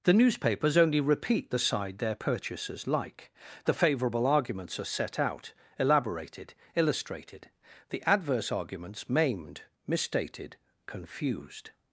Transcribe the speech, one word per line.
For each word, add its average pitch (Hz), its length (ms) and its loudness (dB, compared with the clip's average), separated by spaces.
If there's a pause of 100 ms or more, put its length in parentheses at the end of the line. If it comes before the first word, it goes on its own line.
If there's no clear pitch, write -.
The 180 100 6
newspapers 156 640 4
only 160 220 6
repeat 151 520 2
the 123 80 0
side 101 400 -2
their 110 160 0
purchasers - 760 -4
like: - 460 -4 (320)
the 151 80 4
favourable 123 540 2
arguments 117 520 0
are 127 60 -6
set - 340 -4
out, 101 340 -4 (240)
elaborated, 113 760 0 (220)
illustrated; 127 760 -2 (400)
the - 140 -6
adverse 156 480 0
arguments 92 580 -6
maimed, 120 540 0 (240)
misstated, 107 680 -4 (320)
confused. - 840 -6 (220)